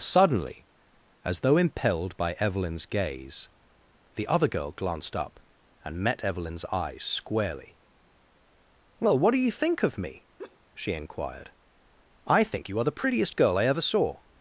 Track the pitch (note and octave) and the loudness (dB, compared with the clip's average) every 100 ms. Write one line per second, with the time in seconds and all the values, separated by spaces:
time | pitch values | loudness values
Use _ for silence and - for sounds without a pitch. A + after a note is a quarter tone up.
0 | - F3+ F#3+ A2+ C#2 - _ _ _ _ | 4 4 6 4 -2 -10 _ _ _ _
1 | _ _ - F#2 C3 D#3 F3 - A#2+ E2+ | _ _ -6 0 4 4 4 2 0 0
2 | F#2 - E2+ E2 G#2 F#2+ F2+ E2 - G#2 | -4 -2 -2 0 0 0 -2 -4 -4 -2
3 | F2 C2+ C2+ - - _ _ _ _ _ | -2 -6 -8 -10 -10 _ _ _ _ _
4 | _ - G#2 E3 D3 F2 D2 - F#2 E2 | _ -8 0 2 2 0 -6 -4 -4 -4
5 | - F#2+ - - - _ _ _ D2+ E2 | -6 -6 -6 -10 -20 _ _ _ -8 -2
6 | G#2 - G2+ F2+ E2 E2 - F#2 D#2 B1+ | -2 0 -2 -4 -6 -8 -4 -4 -4 -6
7 | - - - G#2+ G2 C#2 - - _ _ | -4 -4 -2 -2 -2 -4 -14 -20 _ _
8 | _ _ _ _ _ _ _ _ _ _ | _ _ _ _ _ _ _ _ _ _
9 | A3 C3+ F#3 C4 B3+ - D#4+ E4+ E3 - | 2 6 4 4 0 0 0 2 0 -2
10 | D#2+ - _ _ - _ _ - - D#2+ | -8 -8 _ _ -18 _ _ -8 -4 -4
11 | D2+ - C#2 C2 - _ _ _ _ _ | -6 -6 -8 -8 -18 _ _ _ _ _
12 | _ _ - F3 A3 - - G2+ B2+ - | _ _ 2 2 4 -2 -4 -2 -2 0
13 | C4 A#3+ G3+ - B2 F2+ A#2+ C#3+ - G#3+ | -2 0 0 4 4 6 2 2 0 0
14 | F#2 C#2+ _ _ | 0 -4 _ _